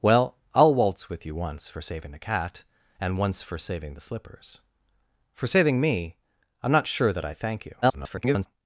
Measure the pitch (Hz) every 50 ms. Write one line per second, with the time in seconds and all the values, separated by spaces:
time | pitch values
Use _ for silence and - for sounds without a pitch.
0 | - 107 113 120 127 127 _ _ _ _ - 123 151 160 139 127 110 98 90 -
1 | - - 90 - - 80 78 82 87 80 73 76 - - - 80 - - 87 80
2 | - 71 71 78 - 110 113 92 82 87 - - - _ _ _ _ _ _ -
3 | 98 90 92 92 101 98 95 - - - 87 82 - - 92 82 76 73 73 76
4 | - - - 110 - - - _ - - - - _ _ _ _ _ _ _ _
5 | _ _ _ _ _ _ _ - - 113 - 190 170 151 131 123 143 160 123 90
6 | 85 82 - _ _ _ _ _ _ _ _ _ - 123 147 156 - - - -
7 | 131 107 90 87 78 76 76 - - 110 110 107 - - - _ - 127 - 131
8 | - - - 98 - 127 143 98 95 _ _ _ _